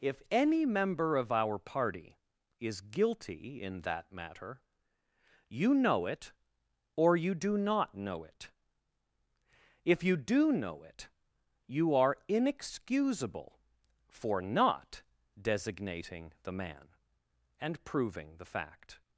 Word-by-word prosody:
If 135 -1 -3
any 305 +8 +4
member 190 - +1
of 130 -2 0
our 110 -2 +2
party - - -4 0.4
is 110 -4 -5
guilty 140 - -2
in 95 -2 -8
that - - -5
matter - - -12 0.9
you 190 - +3
know 260 -5 +4
it - - -6 0.6
or 170 +2 +6
you 180 +3 0
do 200 +5 0
not 205 0 +1
know 95 -4 -7
it. 80 - -17 1.3
If 175 -1 +4
you 185 +1 +4
do 275 - +4
know 85 - -4
it, - - -16 0.6
you 155 +4 +2
are 135 +1 +5
inexcusable 255 - -1 0.5
for - - -2
not - - +2 0.4
designating 90 -5 -5
the 95 - -8
man 85 -7 -9 0.7
and 155 0 -6
proving 90 - -4
the 90 - -15
fact. - - -9
140 Hz, 115 wpm, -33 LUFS, -, 1.3 s, or